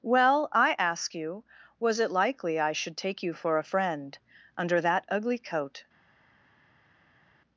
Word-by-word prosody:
Well, 255 +5 +5
I 255 +7 +5
ask 170 -2 0
you, 170 +5 -8 0.4
was 230 -1 +1
it 225 - +2
likely 185 -4 0
I 155 0 +2
should 160 +1 -4
take 190 +1 -5
you 175 -3 -3
for 160 0 0
a 155 - -7
friend 160 -8 -2 0.4
under 175 -1 +1
that 175 +2 +2
ugly 235 +5 -1
coat 155 - -6
180 Hz, 145 wpm, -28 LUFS, 160-225 Hz, 0.4 s, Well